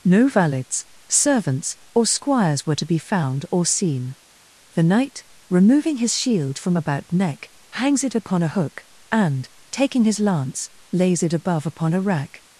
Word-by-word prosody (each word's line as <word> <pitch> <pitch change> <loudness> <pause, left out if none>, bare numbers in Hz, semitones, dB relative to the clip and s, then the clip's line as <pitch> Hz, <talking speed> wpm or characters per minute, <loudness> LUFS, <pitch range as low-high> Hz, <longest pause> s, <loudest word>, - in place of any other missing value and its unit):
No 200 +7 +6
valets, 160 - 0 0.2
servants, 190 - +2 0.2
or 235 -1 +4
squires 210 - +2
were 155 -2 0
to - - -3
be 165 +1 0
found 150 -5 -3
or 175 -2 +1
seen. 135 -9 0 0.6
The 170 - +2
knight, 240 +10 +1 0.2
removing 265 - +4
his 235 -2 +1
shield 155 - 0
from 185 -2 -1
about 145 0 -3
neck, 175 -5 -2 0.2
hangs 275 +4 +1
it 260 - -3
upon 190 -5 -1
a 165 - +1
hook, 160 -2 -4 0.2
and, 160 - 0 0.2
taking 260 -1 +2
his 215 -1 +1
lance, 170 -11 -2 0.2
lays 180 -1 +2
it 170 -2 0
above 170 -1 -2
upon 160 +1 -2
a 185 - +1
rack. 185 -8 -3
180 Hz, 160 wpm, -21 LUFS, 155-220 Hz, 0.6 s, No